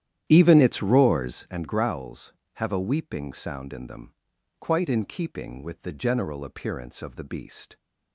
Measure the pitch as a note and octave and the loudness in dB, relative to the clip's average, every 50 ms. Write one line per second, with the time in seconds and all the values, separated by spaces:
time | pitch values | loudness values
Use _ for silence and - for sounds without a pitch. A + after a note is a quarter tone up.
0 | _ _ _ _ _ _ D#3 F3 E3 E3 E3 D3+ C3+ A#2+ - - G#2+ F#2+ A#2 C3+ | _ _ _ _ _ _ 8 8 10 10 8 8 8 6 2 -2 0 4 4 6
1 | C#3 A#2 E2+ C#2 B1+ B1 A#1+ - - _ F#2 F2 E2 - G#2+ G#2+ A#2 A#2 F2+ C#2 | 6 6 4 2 -2 -4 -8 -12 -12 _ -6 -6 -6 -4 -2 -2 -2 -2 -4 -6
2 | C2 A#1+ A#1 - - - _ _ _ _ _ - A2+ F#2 G2 F#2 F#2+ G2+ C3+ D#3+ | -8 -12 -14 -16 -20 -20 _ _ _ _ _ -6 -4 -2 -2 -2 -2 -2 -2 -4
3 | - _ - D2+ C#2+ C#2+ C2 - - E2+ C#2+ C2 C2+ C#2 B1+ B1+ B1+ A#1 A1+ A1+ | -4 _ -8 -6 -6 -8 -8 -8 -8 -8 -8 -8 -10 -10 -10 -12 -12 -12 -12 -14
4 | A#1 A#1 _ _ _ _ _ _ _ _ _ _ - - D#3+ E3+ F#3 C#3+ B2 A2+ | -16 -18 _ _ _ _ _ _ _ _ _ _ -4 -2 -2 0 0 0 0 -2
5 | G#2 - - - E3+ - _ - A#1+ A1+ B1 C2+ D2 D#2+ E2+ _ _ F2+ D2+ C#2+ | -2 -4 -6 -6 -6 -6 _ -10 -12 -10 -12 -10 -10 -10 -12 _ _ -10 -8 -2
6 | - A#2 B2+ B2 G2 D#2 D2 C#2+ C#2 C#2 _ - - A2+ F2 C2+ B1+ A#1+ - - | -2 0 0 0 -2 -4 -4 -6 -8 -10 _ -8 -8 -6 -6 -6 -8 -12 -12 -12
7 | D#2+ C#2+ B1 - D2+ - - D2+ A1 G1+ - - - _ - _ _ _ _ _ | -12 -12 -10 -12 -12 -10 -10 -10 -10 -12 -16 -18 -18 _ -20 _ _ _ _ _
8 | _ _ | _ _